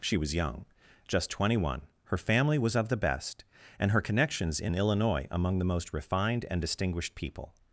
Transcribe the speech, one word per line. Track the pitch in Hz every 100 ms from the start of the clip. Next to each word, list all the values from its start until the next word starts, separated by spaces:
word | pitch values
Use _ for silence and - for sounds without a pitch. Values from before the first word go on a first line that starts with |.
She | - 95
was | 76
young, | 82 78 62 - _ - - -
just | 90 -
twenty | - 101 117
one, | 78 62 - _
her | - -
family | - 113 147 151
was | 113
of | 117 110
the | 117
best, | 85 67 - - - - - -
and | 101
her | 107
connections | - 104 151 - 82 78
in | 101
Illinois | 87 104 101 110 76 -
among | 87 87 92
the |
most | 90 87 -
refined | 76 - 92 104 120 -
and | 90
distinguished | 80 - 92 85 82
people. | - 69 - 73 - _